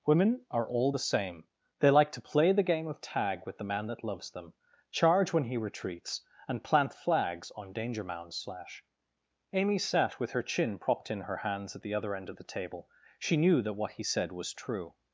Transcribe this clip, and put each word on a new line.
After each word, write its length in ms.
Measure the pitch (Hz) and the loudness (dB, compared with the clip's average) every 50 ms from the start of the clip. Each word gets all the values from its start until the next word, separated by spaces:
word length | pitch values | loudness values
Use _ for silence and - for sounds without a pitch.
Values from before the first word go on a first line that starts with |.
| _ | _
Women 360 | - 151 165 190 214 247 247 - _ | 6 6 8 6 6 4 2 -4 _
are 180 | - 117 113 | -2 -2 0
all 240 | - 123 120 127 139 | 0 0 2 2 2
the 100 | 143 135 | 0 0
same, 440 | - - - 110 98 92 87 82 - _ _ _ _ _ _ _ | -2 0 0 0 0 -2 -8 -12 -16 _ _ _ _ _ _ _
they 100 | - 143 | 6 8
like 220 | 139 147 151 147 - | 8 8 6 4 -2
to 80 | 127 | -14
play 300 | - - - 147 156 185 | -12 0 2 4 4 6
the 120 | 190 202 185 | 4 4 2
game 240 | 180 165 160 160 | 2 0 0 -2
of 140 | 160 147 _ | -6 -8 _
tag 400 | - - - 131 110 98 95 90 - | -12 -6 -2 -2 0 0 -2 -4 -6
with 120 | 95 - | -10 -8
the 60 | - 107 | -8 -4
man 240 | 98 101 101 107 | -4 -2 -4 -2
that 160 | 107 117 - - | -4 -6 -6 -6
loves 260 | 110 98 90 - - | -6 -6 -6 -10 -12
them, 240 | _ 90 87 85 - _ _ _ _ _ _ _ | _ -12 -12 -12 -20 _ _ _ _ _ _ _
charge 420 | - - 175 160 175 196 190 - - | 0 4 4 6 6 4 2 2 2
when 120 | 160 135 | 0 0
he 120 | 113 127 | 0 -2
retreats, 640 | 117 110 101 - - - 98 87 85 _ - - - _ _ _ - - | -2 -2 -4 -6 -6 -6 -6 -6 -6 _ -10 -10 -10 _ _ _ -18 -8
and 160 | - - 120 - | -6 -6 -6 0
plant 300 | - - 147 139 - - | 2 4 4 4 2 -4
flags 580 | - - 175 165 143 107 87 87 85 - - - | -6 0 2 2 2 2 0 -4 -8 -12 -12 -12
on 180 | 113 101 95 95 | -12 -12 -8 -6
danger 300 | 113 113 123 120 107 98 | -4 -4 -2 -4 -4 -4
mounds/ 320 | 90 87 85 85 85 85 | -6 -6 -8 -8 -10 -12
slash 480 | - - 104 92 90 85 - - - _ _ _ _ _ _ _ _ _ _ _ _ _ _ | -10 -10 -8 -10 -10 -12 -14 -16 -18 _ _ _ _ _ _ _ _ _ _ _ _ _ _
Amy 260 | - 190 196 202 208 | -2 0 2 2 0
sat 420 | 185 - - - 170 131 110 - - | 0 -2 0 2 2 2 2 0 -4
with 120 | 127 - | -4 0
her 100 | - 123 | 0 -2
chin 360 | 117 - - - 165 117 104 | -2 0 0 0 0 0 -2
propped 320 | 92 - - 123 - - - | -2 0 0 0 0 -2 -6
in 120 | 113 101 | -4 -4
her 160 | 92 - 95 | -2 -4 -6
hands 380 | - - 107 101 101 101 101 - | -4 -2 -4 -4 -4 -6 -8 -12
at 60 | 98 | -10
the 120 | - 104 104 | -6 -2 -2
other 200 | 104 104 104 101 | -2 -2 -2 -4
end 160 | 95 95 95 | -4 -6 -10
of 60 | 90 | -12
the 80 | - - | -12 -14
table, 440 | - - 104 92 87 - 87 - _ _ _ _ - _ | -8 -6 -6 -6 -6 -8 -12 -14 _ _ _ _ -20 _
she 180 | _ - - 170 | _ -2 0 2
knew 260 | 151 160 185 180 135 | 4 6 6 6 4
that 120 | 101 107 101 | 2 0 -2
what 180 | 104 107 - - | -2 -4 -4 -4
he 100 | - 107 | -6 -6
said 280 | - - 110 92 85 | -2 0 0 -2 -2
was 220 | 90 90 90 - - | -4 -6 -8 -8 -10
true. 400 | - - - 117 98 87 76 _ _ _ _ | -8 -6 -4 -4 -4 -6 -8 _ _ _ _